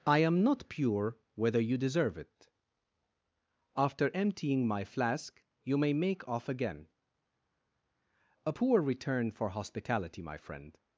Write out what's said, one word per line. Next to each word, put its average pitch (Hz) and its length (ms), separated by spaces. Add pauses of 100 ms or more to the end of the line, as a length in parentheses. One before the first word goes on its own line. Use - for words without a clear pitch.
"I 147 140
am 165 240
not 269 240
pure 113 500 (180)
whether 113 240
you 113 180
deserve 131 400
it. - 320 (1300)
After 139 360
emptying 151 540
my 101 160
flask, 123 600 (200)
you 135 140
may 147 160
make 180 340
off 120 220
again. 110 380 (1600)
A 156 60
poor 233 320
return 127 520
for 107 160
hospitality, 101 760
my 76 140
friend." 73 420 (180)